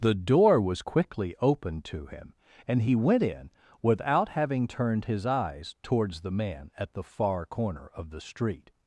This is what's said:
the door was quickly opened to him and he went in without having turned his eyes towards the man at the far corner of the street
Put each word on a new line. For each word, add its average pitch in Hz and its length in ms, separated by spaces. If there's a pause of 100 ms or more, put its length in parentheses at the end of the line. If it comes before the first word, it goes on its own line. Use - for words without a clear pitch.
the 110 140
door 139 440
was 92 220
quickly - 600
opened 95 440
to 78 200
him - 280 (320)
and 120 180
he 127 120
went 165 260
in 71 300 (300)
without 139 480
having 135 400
turned 113 380
his 104 200
eyes 92 560
towards 101 400
the 92 80
man 92 480
at - 160
the 95 100
far 95 420
corner 85 500
of 80 160
the 78 80
street - 500 (160)